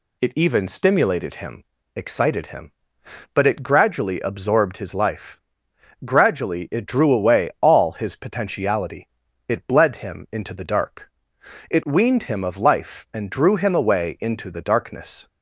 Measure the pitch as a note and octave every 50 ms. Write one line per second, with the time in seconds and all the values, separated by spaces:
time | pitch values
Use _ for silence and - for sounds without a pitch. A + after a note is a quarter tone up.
0 | _ _ _ _ - A#2+ - D#3 E3+ E3 A#2+ G#2+ F#2+ F#2 - - - F#3 G3+ F3+
1 | B2+ G2 F2+ E2+ E2 D2 - - F2 C#2+ A1 - _ _ _ _ _ _ _ G#2+
2 | G2 - - - A#2+ D3+ C3 F#2 D#2 - - C#2 C#2+ C#2 _ _ _ _ _ _
3 | _ - - - - _ _ C#3 C3+ C#3 B2 - B2+ - C#3 D3+ G3+ A3 F3 -
4 | A2 F#2+ F#2 - - G2 G2+ G2+ F#2 G#2+ G#2+ A2+ G#2 F#2+ - - G#2+ F2 - F#2+
5 | G#2+ G2 D2+ - - - - _ _ _ _ _ _ _ _ _ _ _ _ _
6 | - A#2+ B2+ C#3+ F#3 A3+ E3+ C3 C3 G2 F2 F2 F2 - - A#2 G2+ - - C3
7 | D#3 D3+ C3 A2 G2 A2+ A#2+ G#2+ F2 D#2+ - _ - D3+ D#3+ B2 F2+ D#2+ - -
8 | A2+ G2 - _ - - - B2 A2 F#2+ - - F#2+ G2 G#2+ G#2+ F#2+ E2+ D#2+ D#2+
9 | - _ _ _ _ _ _ _ _ - A#2 F2+ _ - B2 D3 E3 D3 A#2 -
10 | - G2 F2 F2 - _ - A2 G2+ - G2 F#2+ F#2 - G#2 G2+ - - _ -
11 | - _ _ _ _ _ _ _ _ - - - - _ - D#3+ - D3+ C#3 F3
12 | A3+ B3 C4 A#3+ - - A2+ G2 F#2+ F2+ F2+ F#2 G#2 C#3+ C3 D2+ - - - -
13 | - _ - A2 G#2 G2 - B2+ D3 F#3 G#3+ F3 F#3 G3+ F3+ E3 A#2+ G#2 G2+ F2+
14 | F2 E2+ D2 _ - A2+ A2+ A2 - G2+ E2+ F2 E2+ G2+ G#2+ A#2+ - - - -
15 | - - - - - _ _ _